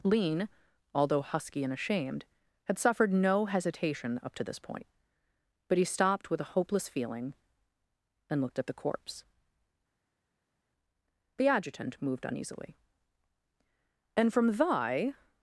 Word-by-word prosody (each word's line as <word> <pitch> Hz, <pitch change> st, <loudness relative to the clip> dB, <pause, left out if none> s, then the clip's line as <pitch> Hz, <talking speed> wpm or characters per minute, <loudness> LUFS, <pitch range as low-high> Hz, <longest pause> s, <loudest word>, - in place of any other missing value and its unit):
Lean, 195 Hz, -2 st, +2 dB, 0.4 s
although 145 Hz, 0 st, +3 dB
husky 145 Hz, -1 st, -4 dB
and 130 Hz, -1 st, -2 dB
ashamed, 135 Hz, -, -2 dB, 0.4 s
had 200 Hz, -2 st, -1 dB
suffered 225 Hz, -4 st, +5 dB
no 190 Hz, +2 st, +5 dB
hesitation 165 Hz, -, -1 dB
up -, -, -10 dB
to -, -, -3 dB
this -, -, -8 dB
point, -, -, -11 dB, 0.8 s
but 185 Hz, -, +3 dB
he 180 Hz, -, +7 dB
stopped 190 Hz, +2 st, +2 dB
with 165 Hz, -2 st, 0 dB
a 150 Hz, -, -11 dB
hopeless 185 Hz, +1 st, +1 dB
feeling 125 Hz, 0 st, -5 dB, 1.0 s
and 150 Hz, -2 st, +1 dB
looked 130 Hz, 0 st, -4 dB
at 130 Hz, -, -2 dB
the -, -, -4 dB
corpse. -, -, -6 dB, 2.1 s
The 265 Hz, +2 st, +5 dB
adjutant 145 Hz, -, -1 dB
moved 130 Hz, -2 st, -3 dB
uneasily. -, -, -8 dB, 1.4 s
"And 225 Hz, 0 st, +5 dB
from 230 Hz, -3 st, +4 dB
Thy 295 Hz, -5 st, +2 dB
180 Hz, 125 wpm, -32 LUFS, 140-205 Hz, 2.1 s, he